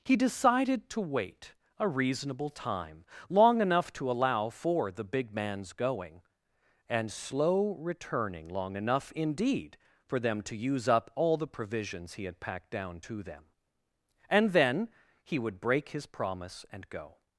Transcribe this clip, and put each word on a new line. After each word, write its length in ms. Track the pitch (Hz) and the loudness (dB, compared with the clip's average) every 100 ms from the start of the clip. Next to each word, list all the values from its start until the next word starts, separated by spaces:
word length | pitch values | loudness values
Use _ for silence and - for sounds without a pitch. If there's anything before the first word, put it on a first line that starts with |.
He 120 | - | 4
decided 720 | 254 254 - 254 247 269 254 - | 4 4 6 4 6 2 0 -2
to 100 | 226 | -4
wait 520 | 175 135 90 - - _ _ _ | 0 0 -2 -8 -20 _ _ _
a 100 | 208 | 0
reasonable 640 | 135 131 131 139 131 147 | 2 2 0 -4 -4 -6
time, 560 | - 123 95 80 78 - - - | -4 -4 -2 -4 -12 -20 -20 2
long 320 | 190 226 233 | 8 8 8
enough 320 | 196 175 - | 4 4 2
to 160 | - 131 | -4 -2
allow 400 | 123 131 117 110 | 2 2 2 -2
for 420 | - 170 170 101 | -2 0 0 -2
the 120 | 92 | -4
big 280 | 101 135 117 | -4 -4 -2
man's 420 | 107 104 98 95 | -4 -4 -4 -8
going, 480 | - 127 117 87 85 _ _ _ _ _ _ - | -4 -2 -2 -8 -14 _ _ _ _ _ _ -4
and 220 | 117 110 | -2 -2
slow 640 | - - 135 156 190 208 | -8 -6 0 2 2 0
returning 760 | 190 165 170 - 131 107 87 80 | -4 -8 -8 -4 -2 -2 -6 -6
long 280 | 95 92 | -4 -4
enough 360 | 98 107 135 - | -4 0 0 -2
indeed 640 | - 156 143 247 196 76 - _ _ _ | -4 -2 0 0 -2 -6 -18 _ _ _
for 120 | 131 | -2
them 220 | 117 107 | 0 -2
to 140 | - 113 | -6 -6
use 300 | 127 139 113 | -2 0 4
up 240 | 117 - | 4 2
all 220 | - 165 156 | -2 0 2
the 100 | 156 | -2
provisions 680 | - 110 113 101 90 85 | -6 -4 -4 -4 -8 -10
he 100 | - | -8
had 140 | 95 90 | -8 -8
packed 320 | - 92 _ | -8 -8 _
down 280 | 110 95 87 | -8 -6 -10
to 220 | - 110 | -10 -10
them, 240 | 90 73 78 _ _ _ _ _ _ _ _ | -10 -14 _ _ _ _ _ _ _ _ _
and 220 | 196 220 | 4 6
then 380 | 175 131 143 226 _ _ _ | 6 6 2 -4 _ _ _
he 140 | - 147 | -4 -2
would 220 | 113 92 | -2 -2
break 300 | 113 135 147 | 0 0 0
his 160 | 151 - | -10 -10
promise 600 | - 101 92 90 - - | -6 -4 -4 -8 -12 -16
and 180 | 104 92 | -16 -10
go. 300 | 87 76 _ _ | -12 -12 _ _